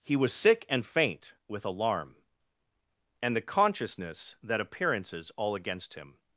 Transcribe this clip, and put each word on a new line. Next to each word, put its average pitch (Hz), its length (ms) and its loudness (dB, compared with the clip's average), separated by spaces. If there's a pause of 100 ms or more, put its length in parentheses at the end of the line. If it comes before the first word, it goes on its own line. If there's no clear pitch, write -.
He 143 120 2
was 135 180 4
sick 226 340 6
and 127 160 0
faint 123 500 0 (140)
with 104 160 -6
alarm, 92 520 0 (1040)
and 120 140 0
the 113 60 0
consciousness 113 1040 -2
that 110 160 0
appearances 101 760 -4
all 104 200 0
against 92 380 -8
him. 71 240 -16 (180)